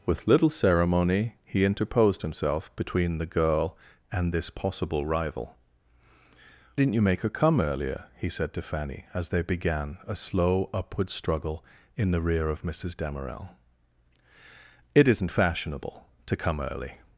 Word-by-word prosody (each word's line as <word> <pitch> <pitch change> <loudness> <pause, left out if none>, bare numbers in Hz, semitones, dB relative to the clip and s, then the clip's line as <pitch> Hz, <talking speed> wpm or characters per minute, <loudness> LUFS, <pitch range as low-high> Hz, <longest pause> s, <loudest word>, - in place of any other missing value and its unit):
With - - -1
little 160 - +7
ceremony, 90 - +3
he 95 -1 +2
interposed 105 0 +3
himself 80 - -3
between 85 -2 -1
the 80 - -3
girl 80 -2 +1 0.3
and 90 -1 -1
this 85 -2 0
possible 75 - -3
rival. 80 -4 -3 1.2
'Didn't 140 0 +3
you 115 - +3
make 95 -3 +3
her 110 +4 -3
come 155 -3 +6
earlier?' 70 -4 -2
he - - -4
said - - -3
to - - -5
Fanny, 75 -3 -7
as 90 -2 -2
they 85 - +1
began 85 -5 -3
a - - -6
slow 95 0 +2
upward 95 0 -3
struggle 80 -3 -3 0.3
in 95 - 0
the 85 -1 +1
rear 80 -2 0
of 75 - -5
Missus 85 +1 -3
Damerel. 70 -6 -8 1.4
'It 145 -2 +9
isn't 100 -7 +3
fashionable 85 -2 -1 0.2
to - - 0
come 80 -3 -2
early. - - -7
85 Hz, 145 wpm, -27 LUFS, 80-95 Hz, 1.4 s, It